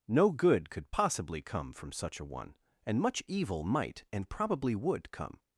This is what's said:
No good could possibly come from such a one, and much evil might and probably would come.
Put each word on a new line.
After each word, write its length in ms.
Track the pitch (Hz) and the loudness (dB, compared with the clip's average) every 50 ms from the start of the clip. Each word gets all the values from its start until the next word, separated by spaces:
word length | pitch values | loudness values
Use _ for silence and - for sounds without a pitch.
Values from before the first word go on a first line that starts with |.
| _ | _
No 240 | - 110 147 190 208 | 4 6 6 6 6
good 380 | 160 120 175 180 135 90 76 - | 6 6 6 6 6 6 4 -4
could 220 | - - 73 _ | -8 -10 -8 _
possibly 500 | - - 208 180 - - 90 78 80 76 | 0 2 2 2 2 -2 -4 -4 -4 -6
come 320 | - - - 87 69 65 | -6 -4 -4 -4 -4 -4
from 200 | - - - 71 | -10 -10 -10 -10
such 280 | - - - 78 - - | -8 -6 -6 -6 -6 -8
a 40 | 76 | -10
one, 320 | 71 64 65 52 50 - _ _ _ _ _ _ | -8 -8 -10 -10 -12 -16 _ _ _ _ _ _
and 140 | 113 107 120 | 0 0 2
much 220 | 196 254 254 - - | 2 2 0 -2 -8
evil 380 | - 185 202 180 98 92 78 78 | -4 -4 -2 -2 -2 -2 -2 0
might 400 | 90 254 151 98 - - - - _ | 0 0 0 0 -4 -8 -14 -14 _
and 160 | - 101 95 _ | -6 -6 -6 _
probably 460 | - - 214 220 202 143 135 127 113 | -4 -6 -2 -2 -2 0 0 0 0
would 360 | 98 120 180 160 - - - | 0 0 -2 -2 -2 -6 -12
come. 300 | - - 76 - - _ _ _ _ | -10 -10 -10 -10 -10 _ _ _ _